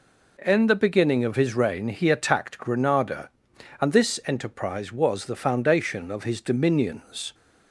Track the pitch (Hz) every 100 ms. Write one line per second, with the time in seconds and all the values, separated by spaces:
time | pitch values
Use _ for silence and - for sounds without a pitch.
0 | _ _ _ - 180 202 226 208 208 190
1 | 160 131 120 117 135 113 117 87 113 104
2 | 170 151 - 131 - - - 120 139 143
3 | 107 76 76 _ _ _ - - 143 190
4 | 233 - - 135 110 - 95 98 98 117
5 | 151 101 - 113 135 123 127 165 - 104
6 | 87 104 117 113 - 123 165 160 104 -
7 | - - - _ _ _ _